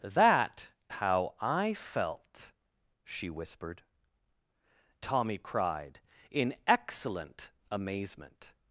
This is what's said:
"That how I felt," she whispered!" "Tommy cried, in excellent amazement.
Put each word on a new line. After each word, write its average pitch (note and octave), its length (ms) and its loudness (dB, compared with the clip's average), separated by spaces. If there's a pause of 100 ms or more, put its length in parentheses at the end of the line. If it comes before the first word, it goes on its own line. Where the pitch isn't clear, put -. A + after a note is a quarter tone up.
"That C#3+ 680 4 (200)
how F#2 500 2
I F3+ 340 0
felt," - 760 -6 (540)
she - 240 -8
whispered!" E2 540 -10 (1160)
"Tommy A2 380 0
cried, D#2 640 -2 (300)
in C3 240 0 (120)
excellent - 840 0 (200)
amazement. G2 840 -6 (180)